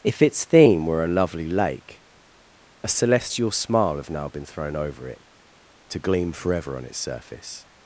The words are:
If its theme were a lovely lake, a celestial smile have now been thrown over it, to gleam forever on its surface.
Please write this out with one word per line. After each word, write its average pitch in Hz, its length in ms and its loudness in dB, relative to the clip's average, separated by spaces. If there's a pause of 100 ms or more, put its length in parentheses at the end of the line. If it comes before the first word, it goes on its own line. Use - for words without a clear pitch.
If - 180 0
its - 240 2
theme 113 420 8
were 80 160 2
a 82 40 0
lovely 85 400 0
lake, 87 560 -4 (800)
a 131 40 -6
celestial 120 640 0
smile 101 460 0
have 71 120 -10
now 73 200 -6
been 71 160 -12
thrown 76 300 -8
over 69 320 -6
it, - 160 -16 (640)
to 92 100 -8
gleam 90 320 -2
forever 82 440 -4
on 64 100 -12
its 62 120 -14
surface. - 720 -12 (180)